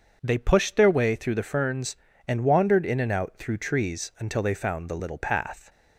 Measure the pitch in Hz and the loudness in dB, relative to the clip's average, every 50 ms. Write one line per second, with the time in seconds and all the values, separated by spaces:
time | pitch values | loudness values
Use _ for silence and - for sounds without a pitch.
0 | _ _ _ _ - 120 120 117 _ - 190 196 - - _ - 214 202 170 135 | _ _ _ _ -2 -2 -2 0 _ 4 4 4 4 2 _ 6 6 6 6 4
1 | 120 113 113 - - 127 113 107 98 - - 143 139 131 131 131 127 - - _ | 2 2 0 0 -2 -2 -2 -2 -4 -4 -4 -2 -2 -2 -4 -4 -6 -8 -10 _
2 | _ _ _ _ _ - 123 117 120 135 143 170 196 202 202 190 165 87 123 135 | _ _ _ _ _ -4 -4 0 2 4 4 4 4 4 4 2 2 0 -2 -2
3 | 127 113 104 92 92 - _ _ - - 110 104 - - 147 135 110 90 82 82 | 0 0 0 -2 -2 -4 _ _ -6 -6 -6 -4 -4 -2 -2 0 0 -2 -4 -6
4 | - - _ - 113 107 - 120 101 104 98 - - 104 87 82 85 85 85 82 | -10 -12 _ -10 -10 -4 -4 -2 0 0 -2 -2 -4 -4 -4 -4 -6 -8 -8 -6
5 | 90 82 78 76 - - 117 85 - - - - - - _ _ _ _ _ | -6 -8 -8 -8 -4 -2 -2 -2 -4 -8 -14 -16 -20 -20 _ _ _ _ _